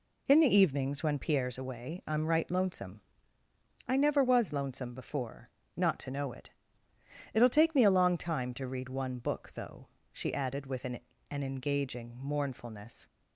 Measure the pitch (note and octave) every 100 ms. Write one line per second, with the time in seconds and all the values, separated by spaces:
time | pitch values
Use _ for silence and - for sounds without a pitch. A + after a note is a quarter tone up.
0 | _ _ - D4+ D4+ G#3 F#3 C3+ C3+ C#3+
1 | D#3 D3 - D3 B2+ C3 C3 A#2 B2 E3+
2 | - D3+ D#3 E3 - F3+ F#3 - F#2+ G#2
3 | _ _ _ _ _ _ _ _ - C4
4 | D4 C#4+ B3+ B3 F3+ C#3+ C#3 - B2 B2
5 | - C#3+ A#2 A#2+ A2+ _ _ - F3+ -
6 | - C3+ C#3+ - - _ _ _ _ _
7 | _ - - A3 B3 D4 D#4+ C#4 G#3+ F#3+
8 | F3+ F3 E3+ D3 B2+ A#2+ B2+ B2+ B2+ C3
9 | C3 B2 C#3+ - - - G2+ G#2+ B2+ _
10 | _ - - - C3+ C#3+ C3+ C3 B2+ B2
11 | _ _ _ C#3+ C3+ C3+ C#3+ C#3+ C3+ B2
12 | A#2 A#2+ C3+ D3 C#3 B2+ A#2 G#2+ G#2+ -
13 | - _ _